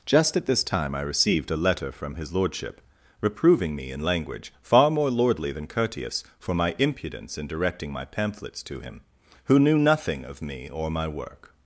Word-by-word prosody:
just 155 +2 +5
at 185 - 0
this 130 -4 +3
time 70 -2 -2
I 70 - -3
received 70 +2 +2
a 80 - 0
letter 85 -5 0
from 75 +2 -10
his 80 0 -9
Lordship, 95 -3 -3 0.4
reproving 105 - +3
me 65 -2 -8
in 65 +2 -8
language 80 -2 -3
far 150 - +7
more 150 -3 +1
lordly 120 - +1
than 75 +1 -9
courteous 115 +3 -3 0.2
for 90 - -4
my 85 0 0
impudence 135 +1 -3
in 75 -1 -7
directing 85 -1 -3
my 65 -1 -7
pamphlets 105 +7 -6
to - - -10
him, - - -14 0.4
who 135 +1 +6
knew 150 +2 +6
nothing 150 - +2
of - - -14
me 70 -5 -9
or 80 0 -5
my 80 0 -3
work! 75 -1 -11
85 Hz, 190 wpm, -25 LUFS, 75-125 Hz, 0.4 s, far